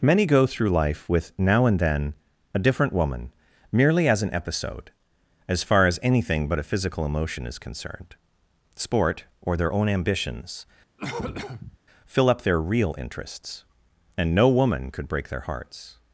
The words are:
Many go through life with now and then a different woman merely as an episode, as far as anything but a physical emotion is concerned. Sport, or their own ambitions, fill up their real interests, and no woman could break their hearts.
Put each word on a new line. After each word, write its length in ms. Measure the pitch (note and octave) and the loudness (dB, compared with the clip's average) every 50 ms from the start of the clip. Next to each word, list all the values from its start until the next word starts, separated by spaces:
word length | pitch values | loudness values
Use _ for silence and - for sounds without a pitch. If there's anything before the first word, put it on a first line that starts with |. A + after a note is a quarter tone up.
| - | 6
Many 220 | C3+ E3+ G#3 G#3+ | 4 4 4 4
go 220 | D#3 D3 C3+ C3+ | 6 6 4 4
through 240 | B2+ - - A2+ G#2 | 4 0 -2 0 2
life 360 | F2+ E2 D#2 D2+ D#2 - - | 2 2 2 2 -2 -4 -2
with 240 | - G#2+ - - - _ | 0 0 0 0 -2 _
now 300 | - F#2+ F#2+ G2+ A#2 B2+ | 0 2 4 4 4 4
and 100 | A#2+ G#2 | 4 4
then 380 | E2 F2 D#2+ D2+ D2 D2 D2 D2 _ _ _ _ _ _ _ - | 2 2 2 2 0 -2 -4 -6 _ _ _ _ _ _ _ -4
a 40 | G2 | 0
different 320 | F#2 C3 C3 - D3 - | 2 2 2 2 -2 0
woman 380 | - F2+ D#2+ C#2+ C2 A#1+ A#1+ A#1+ _ _ _ _ _ _ _ _ | 2 0 0 0 -2 -6 -10 -12 _ _ _ _ _ _ _ _
merely 360 | - A2+ C3+ D3+ D#3+ F3 E3+ | 2 4 4 4 4 2 2
as 160 | C#3 A2 G2+ G#2+ | 2 2 2 0
an 100 | - - | -4 -4
episode, 560 | F2 - - - - - - - - - - _ _ _ _ _ _ _ _ _ _ _ | -6 -6 -6 -8 -6 -8 -8 -10 -12 -16 -18 _ _ _ _ _ _ _ _ _ _ _
as 140 | - F#2 F2 | -4 -4 -4
far 240 | - - A2 G2 F#2 | 0 2 4 6 6
as 140 | F2+ F2 - | 4 2 2
anything 460 | - B2+ B2+ B2+ - - E2+ D#2 D2+ | 0 2 2 2 2 0 -2 -2 0
but 100 | D2 E2 | 0 -2
a 60 | D2+ D2+ | -4 -2
physical 420 | - - G2 F#2+ F2+ - F2 D#2+ | -4 -4 -4 -4 -4 -4 -4 -4
emotion 400 | D2 D2+ D2+ D#2+ E2 - - B1 | -2 -2 -2 -4 -4 -6 -8 -8
is 140 | A#1 A#1 - | -10 -10 -10
concerned. 560 | - - A#1+ - - D2+ - - F2+ _ - _ _ _ _ _ _ _ _ _ _ _ _ | -12 -12 -12 -12 -12 -12 -14 -14 -18 _ -20 _ _ _ _ _ _ _ _ _ _ _ _
Sport, 500 | - - - B2 A2+ E2+ D#2+ E2+ - - _ _ _ - | -12 -6 -2 0 2 2 2 0 -4 -12 _ _ _ -4
or 120 | F2+ F2 | -4 -2
their 160 | E2 E2+ E2+ | 0 0 0
own 160 | - G2+ G#2+ | 0 0 0
ambitions, 800 | G#2+ G2+ F#2+ F2+ G2 G2 - - - A#1 A#1+ - - - - - _ _ _ _ _ _ _ - - A#4 A#4+ - - - - - G4 - - - - - _ _ _ _ _ _ | 2 0 0 0 0 -2 -2 -4 -8 -8 -10 -12 -14 -16 -16 -16 _ _ _ _ _ _ _ -12 -10 -8 -8 -8 -8 -8 -10 -10 -12 -12 -14 -16 -18 -18 _ _ _ _ _ _
fill 240 | - - C3+ C3 B2+ | -4 0 2 4 4
up 100 | A#2+ - | 2 2
their 180 | - G2+ F2 D#2+ | 2 0 2 2
real 360 | D#2+ E2+ G#2+ A#2+ A2 E2 D#2 | 0 0 0 0 0 -2 -2
interests, 680 | - B1 - - - - - - - - - - - _ _ _ _ _ _ _ _ _ _ _ | -6 -10 -10 -10 -12 -12 -12 -16 -16 -16 -16 -16 -16 _ _ _ _ _ _ _ _ _ _ _
and 180 | - F2 E2 E2 | -2 0 2 4
no 140 | F#2+ A#2 C3+ | 4 4 4
woman 420 | B2+ B2 C3+ B2+ F2 B1+ C2 C2+ | 4 4 2 2 0 -2 -4 -8
could 160 | - - C#2+ | -10 -10 -8
break 220 | D2 D#2+ D2 C#2+ - | -6 -6 -6 -6 -6
their 160 | C#2 B1 - | -10 -10 -8
hearts. 540 | - C#2+ B1 - _ - - - - - _ _ _ | -8 -8 -8 -10 _ -18 -20 -20 -20 -20 _ _ _